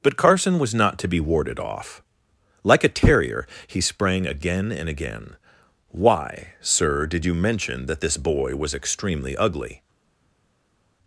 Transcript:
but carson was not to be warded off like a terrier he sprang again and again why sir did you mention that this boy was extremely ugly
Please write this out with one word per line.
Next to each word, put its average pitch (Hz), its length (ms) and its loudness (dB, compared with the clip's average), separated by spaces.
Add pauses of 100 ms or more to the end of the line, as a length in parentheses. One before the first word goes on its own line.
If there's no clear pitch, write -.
but - 140 2
carson 185 400 4
was 127 160 0
not 107 260 2
to - 80 -4
be 87 120 0
warded 76 400 -2
off - 420 -10 (640)
like 117 200 8
a 156 60 4
terrier 69 560 2 (220)
he 95 140 -4
sprang 95 440 -2
again 90 460 -4
and 82 180 -6
again 57 460 -10 (540)
why 90 720 0
sir 73 460 0
did 80 220 -2
you 87 80 2
mention 85 540 -2
that 78 120 -6
this 80 160 -2
boy 69 400 -2
was 73 180 -4
extremely 71 640 -6
ugly 76 480 -4 (1200)